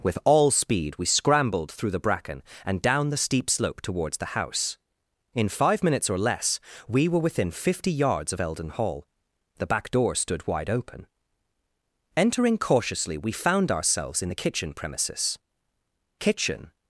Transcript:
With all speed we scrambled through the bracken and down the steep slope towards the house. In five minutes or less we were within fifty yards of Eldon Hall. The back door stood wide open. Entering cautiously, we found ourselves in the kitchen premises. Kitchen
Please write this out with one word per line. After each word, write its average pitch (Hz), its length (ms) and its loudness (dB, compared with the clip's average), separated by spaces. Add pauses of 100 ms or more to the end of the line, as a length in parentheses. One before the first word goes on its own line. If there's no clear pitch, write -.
With 90 220 0
all 147 260 8
speed 80 460 0
we 90 80 -4
scrambled 113 640 2
through 107 200 -2
the 87 80 -2
bracken 80 420 -2 (240)
and 92 160 -2
down 143 280 2
the 143 80 -2
steep - 320 0
slope - 320 -2
towards 85 360 -4
the - 160 -8
house. - 440 -4 (560)
In 110 160 2
five 185 340 2
minutes 151 260 2
or 95 80 0
less 101 420 0 (280)
we 135 200 2
were 170 180 2
within 104 260 0
fifty - 400 -2
yards 127 420 0
of 90 80 -4
Eldon 80 300 -4
Hall. 80 340 -2 (540)
The 90 100 -4
back - 240 -2
door 117 240 2
stood - 320 -4
wide 80 220 -2
open. - 360 -6 (1080)
Entering 233 420 4
cautiously, 92 600 0
we 104 140 -2
found 185 400 2
ourselves 78 500 -2
in 90 80 -2
the 87 80 -4
kitchen - 400 -4
premises. - 640 -4 (800)
Kitchen - 520 -2 (180)